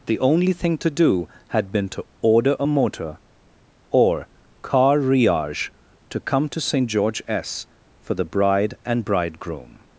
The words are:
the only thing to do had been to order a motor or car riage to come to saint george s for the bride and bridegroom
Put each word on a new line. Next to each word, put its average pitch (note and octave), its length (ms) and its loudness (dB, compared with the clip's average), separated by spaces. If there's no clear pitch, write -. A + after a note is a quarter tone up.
the A2+ 100 0
only E3+ 360 2
thing E3+ 260 -2
to E3 100 -2
do C#3 380 2
had G2+ 220 -2
been G2+ 180 -2
to - 160 -10
order A#2 380 4
a C#3 60 -2
motor B2 540 -2
or F#2 380 2
car C3+ 360 2
riage G2+ 720 0
to A2 120 -6
come C#3+ 300 -2
to D#3+ 100 -6
saint C3 280 -2
george G#2+ 400 -2
s - 380 -6
for - 140 -6
the F2+ 100 -2
bride G2 500 0
and A#2+ 200 -2
bridegroom D#2+ 760 -6